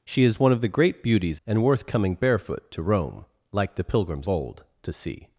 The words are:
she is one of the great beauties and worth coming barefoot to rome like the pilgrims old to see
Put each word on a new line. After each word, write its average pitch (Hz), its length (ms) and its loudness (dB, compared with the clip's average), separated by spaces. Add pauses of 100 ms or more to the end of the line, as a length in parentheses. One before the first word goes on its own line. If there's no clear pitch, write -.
she - 180 2
is 117 160 4
one 135 120 6
of 117 100 2
the 117 60 0
great 151 360 0
beauties 90 440 0
and 110 160 2
worth 131 240 2
coming 95 280 0
barefoot - 580 -2
to 82 100 -8
rome 78 420 -2 (260)
like 98 240 -4
the 92 100 -4
pilgrims 85 440 -2
old 73 360 -4 (180)
to 85 100 -8
see - 360 -10 (100)